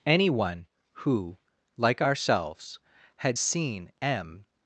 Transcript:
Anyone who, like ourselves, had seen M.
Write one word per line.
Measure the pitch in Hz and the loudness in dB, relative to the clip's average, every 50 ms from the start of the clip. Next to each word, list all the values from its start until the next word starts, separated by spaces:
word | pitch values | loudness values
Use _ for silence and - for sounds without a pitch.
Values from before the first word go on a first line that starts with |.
| _ | _
Anyone | 151 156 180 196 185 139 113 104 90 87 87 90 _ _ _ _ _ | 4 4 4 4 4 2 2 0 -2 -2 -8 -14 _ _ _ _ _
who, | _ - - 147 131 107 92 85 92 _ _ _ _ _ _ _ _ | _ -4 0 0 0 0 -2 -6 -10 _ _ _ _ _ _ _ _
like | - 117 117 123 - | 2 2 2 2 2
ourselves, | - 139 139 - - - 117 95 82 76 78 - - - - - _ _ _ _ - _ _ | 2 0 0 0 2 2 2 2 2 -4 -8 -12 -16 -18 -18 -20 _ _ _ _ -20 _ _
had | _ - 135 120 | _ -2 -2 -2
seen | - - - - 170 165 135 110 95 87 - _ _ | 0 -2 -2 -2 -2 -2 -4 -4 -8 -10 -14 _ _
M. | 135 143 135 101 85 80 80 95 101 _ _ _ _ | -4 -2 -2 -2 -6 -10 -14 -18 -20 _ _ _ _